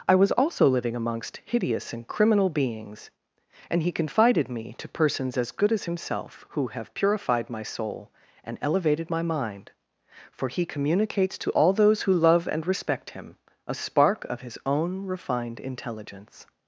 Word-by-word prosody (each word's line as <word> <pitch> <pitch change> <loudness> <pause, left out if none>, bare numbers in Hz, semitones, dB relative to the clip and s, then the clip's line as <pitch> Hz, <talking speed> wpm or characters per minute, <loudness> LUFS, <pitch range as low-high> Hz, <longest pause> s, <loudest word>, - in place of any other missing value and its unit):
I 185 - +7
was 195 +1 +5
also 290 +7 +4
living 125 -3 +1
amongst 115 -1 -5
hideous 130 - -1
and 115 0 -9
criminal 210 -3 +4
beings, 115 - -4 0.6
and 170 -1 +1
he 175 - +1
confided 195 - +3
me 115 -2 -7
to - - -8
persons 135 -5 0
as 125 -1 -1
good 205 +2 +1
as 220 - 0
himself, 170 0 -6
who - - -2
have - - -9
purified 195 - +1
my 110 -2 -6
soul 110 0 -6 0.3
and - - -8
elevated 160 0 0
my 165 0 -1
mind; 125 -12 -4 0.6
for 130 - -4
he 175 +8 -2
communicates 190 +7 0
to - - -2
all 170 +5 +5
those 210 +1 +4
who 190 - +2
love 170 -1 +5
and 160 +1 -3
respect 190 +1 -2
him - - -14 0.3
a - - -2
spark - - +2
of 125 - -6
his 125 -3 -11
own 170 +8 -1
refined 125 -11 -4
intelligence. 110 -6 -10
155 Hz, 165 wpm, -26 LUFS, 120-185 Hz, 0.6 s, I